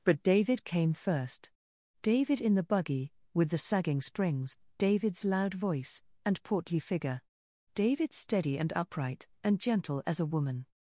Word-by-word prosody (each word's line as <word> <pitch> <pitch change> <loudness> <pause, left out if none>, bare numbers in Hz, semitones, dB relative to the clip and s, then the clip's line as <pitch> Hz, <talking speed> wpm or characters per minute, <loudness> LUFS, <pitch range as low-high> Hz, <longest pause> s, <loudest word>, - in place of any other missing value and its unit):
But 175 -6 +4
David 210 +7 +4
came 165 -2 +2
first; 155 -7 -3 0.5
David 270 +5 +3
in 220 -3 +4
the 190 - +3
buggy 150 -7 -1 0.2
with 170 -2 +3
the 170 - 0
sagging 160 -4 +3
springs, 135 -5 -1 0.2
David's 205 0 +2
loud 195 0 +1
voice 180 -9 -2 0.2
and 200 -3 +1
portly 175 -5 -1
figure, 145 -7 -3 0.5
David, 270 +9 +1
steady 165 - +1
and 160 +1 -1
upright 145 -6 -4 0.2
and 205 -3 +3
gentle 170 - 0
as 170 - -1
a 165 - +1
woman. 140 -5 -2
175 Hz, 150 wpm, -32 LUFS, 150-205 Hz, 0.5 s, But